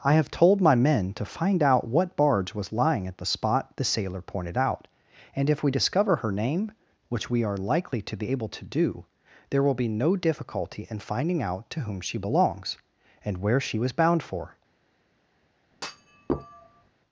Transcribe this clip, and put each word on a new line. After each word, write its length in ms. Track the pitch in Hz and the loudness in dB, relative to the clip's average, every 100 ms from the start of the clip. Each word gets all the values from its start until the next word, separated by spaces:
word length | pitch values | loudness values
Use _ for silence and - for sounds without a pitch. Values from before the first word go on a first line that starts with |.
"I 100 | 139 | 6
have 160 | 156 147 | 4 4
told 300 | - 175 202 | 4 6 8
my 120 | 175 | 6
men 400 | 120 139 135 92 | 6 6 4 0
to 120 | 95 | -4
find 360 | - - 185 185 | -8 -2 0 2
out 260 | 147 127 113 | 4 4 2
what 280 | 131 180 | 0 0
barge 400 | - 147 107 95 | 0 2 2 0
was 180 | 104 98 | -6 -4
lying 320 | 113 143 127 | 0 0 0
at 140 | 92 - | -4 -6
the 60 | |
spot 500 | - - 110 127 - | -6 -2 0 0 -2
the 80 | - | -6
sailor 400 | 131 - 95 92 | -2 -2 -4 -6
pointed 340 | - 95 87 95 | -6 -6 -4 -2
out, 300 | 131 95 - _ _ - - | 0 -2 -10 _ _ -20 -10
and 120 | - 139 | -4 0
if 140 | 147 | 0
we 80 | 147 | 0
discover 480 | 131 - 180 214 170 | 0 0 0 2 2
her 160 | 110 | 0
name, 400 | 98 117 165 214 _ _ _ _ | 0 0 -2 -4 _ _ _ _
which 180 | 117 - | -6 -2
we 160 | 120 | 0
are 140 | 113 98 | 0 -2
likely 420 | 98 156 - 117 | 0 -2 -2 -6
to 140 | - 98 | -6 -6
be 140 | 107 | -4
able 200 | 131 110 | -2 -4
to 140 | - | -8
do, 420 | 92 147 156 - - _ _ - _ | -6 -2 -2 -2 -14 _ _ -20 _
there 120 | 139 | 0
will 120 | 143 127 | 2 2
be 120 | 117 | -2
no 300 | 107 147 190 | 0 0 2
difficulty 680 | 165 156 - 101 87 - - | 0 -2 -6 -4 -4 -8 -8
in 100 | 107 | -10
finding 420 | - 107 160 175 | -4 -2 0 -2
out 280 | 98 92 - | -2 -4 -6
to 120 | - | -6
whom 200 | 110 98 | -4 -6
she 160 | - 110 | -6 -6
belongs 580 | 98 147 156 90 - - _ _ _ _ | 0 2 2 0 -10 -12 _ _ _ _
and 140 | - 92 | -6 -2
where 240 | 101 127 | 2 2
she 180 | - 110 | 0 -2
was 140 | 127 | -2
bound 280 | - 165 170 | 2 4 4
for. 360 | - 90 78 _ _ _ _ _ _ _ _ _ _ _ _ _ - - _ _ _ - - - - _ _ _ _ | 0 -8 -8 _ _ _ _ _ _ _ _ _ _ _ _ _ -14 -14 _ _ _ -6 -6 -20 -20 _ _ _ _